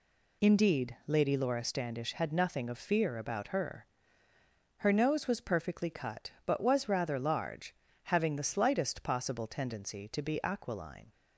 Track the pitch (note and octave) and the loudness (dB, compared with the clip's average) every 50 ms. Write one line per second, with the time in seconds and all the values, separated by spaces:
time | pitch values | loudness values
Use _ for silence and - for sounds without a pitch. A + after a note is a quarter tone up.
0 | _ _ _ _ _ _ _ _ G#3 G#3 G#3 G3 G#3+ G3+ D#3+ C3+ B2+ A#2+ A#2 - | _ _ _ _ _ _ _ _ 6 6 6 8 6 4 4 2 0 -4 -6 -12
1 | _ - D3+ D#3 D3 C#3 C#3 C3+ C3+ B2 A#2+ A#2 A#2 - - C#3+ B2 A#2+ A#2 A#2+ | _ 0 2 4 4 4 4 2 2 0 0 -2 -2 -4 -4 -4 -4 -4 -6 -6
2 | A#2 - - - E3 D3+ D3+ F3 F3+ F3 - C#3 A#2+ A#2+ A#2+ - - - G3+ A3 | -6 -6 -2 -2 -2 0 2 0 0 0 0 -4 -4 -4 -6 -8 -2 0 2 2
3 | A3 D#3 A#2+ A2+ A2 A#2 A#2 G#2 G#2 - - G3 F3 - - A2 - _ _ _ | 2 0 -2 -4 -4 -4 -4 -4 -4 -4 -4 -4 -4 -4 -8 -14 -18 _ _ _
4 | _ _ _ _ _ _ _ _ _ _ _ _ _ _ _ _ - G#3 G3+ G#3 | _ _ _ _ _ _ _ _ _ _ _ _ _ _ _ _ 2 4 4 6
5 | A#3 C4+ D4+ D4 - - A#3+ - _ - F#3 E3 - - E3 - F3 E3 - - | 6 4 4 2 2 0 -2 -2 _ 0 0 2 2 -2 -6 -4 -6 -6 -4 -4
6 | - A#2 A2 A2+ _ - - - _ - E3 - - A#3+ C4+ C#4 - - G3+ F3+ | -6 -6 -6 -8 _ -16 -18 -8 _ -2 -2 2 2 2 2 2 2 0 0 0
7 | F3 D#3 D3 C3 C3 D3+ D#3 B2 F#2+ B1 A1 - - - _ _ _ _ _ _ | 0 0 -2 -2 0 0 0 0 -2 -6 -10 -12 -14 -18 _ _ _ _ _ _
8 | _ - F3+ E3+ D#3+ D#3+ D3 C#3+ C#3+ - - G3 G#3+ C4 C#4+ G#3 C#3 - - - | _ 0 2 2 2 2 0 0 -2 -2 0 2 2 2 2 2 0 -2 -4 -6
9 | _ - C3 B2 - - B2+ A#2 A2+ - - - C3+ B2 A2+ G#2 G2 - - G2+ | _ -2 -2 0 0 -4 -4 -4 -6 -6 -4 -6 -4 -4 -4 -6 -8 -8 -8 -8
10 | G2+ A2 - D3+ C#3 D#3 D#3 - - F3 G3 - - - A2+ F#2+ D#2+ D2+ B1 G1+ | -10 -6 -6 -4 -4 -2 -4 -2 -2 -2 -4 -4 -6 -6 -6 -6 -6 -10 -12 -16
11 | G#1+ - _ _ _ _ _ | -20 -20 _ _ _ _ _